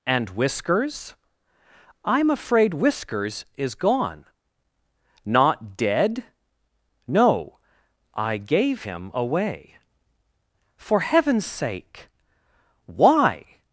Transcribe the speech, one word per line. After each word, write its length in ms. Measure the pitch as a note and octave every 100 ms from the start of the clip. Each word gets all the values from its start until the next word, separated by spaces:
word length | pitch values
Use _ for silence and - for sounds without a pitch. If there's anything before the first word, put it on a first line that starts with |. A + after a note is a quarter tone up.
| -
"And 240 | B2+ G#2
Whiskers?" 800 | F#2+ C3+ - - F#3 C#4+ - - - _ _ _ _ _ - - _
"I'm 280 | - B3+ D#4
afraid 420 | C#4+ - A#3 A3
Whiskers 720 | D3+ C4 - - G#2 G2+ G#2+ -
is 200 | - C3+
gone." 500 | - F#3 C4 A2+ D2+ - _ _ _ _ _ _ _ _ _
"Not 540 | G#2 B2 C#3+ - A2 G2
dead?" 460 | G#2+ G#2+ G#3+ A3+ - _ _ _ _ _ _ _
"No. 540 | - E3 A#3 G#2 D2 _ _ _ _ _ _
I 240 | - A2 A2
gave 480 | G2+ D#3+ C#4 B3+
him 280 | G#2 F2 F#2
away." 640 | - A#2+ D#3+ G3+ E2 - _ _ _ _ _ _ _ _ _ _ _
"For 260 | - G#3
Heaven's 440 | - E4 D4 A#3 -
sake! 640 | - B2+ F#2 _ - - _ _ _ _ _ _ _ -
Why?" 720 | E2+ F#3+ D#4 G3 D#2 - _ _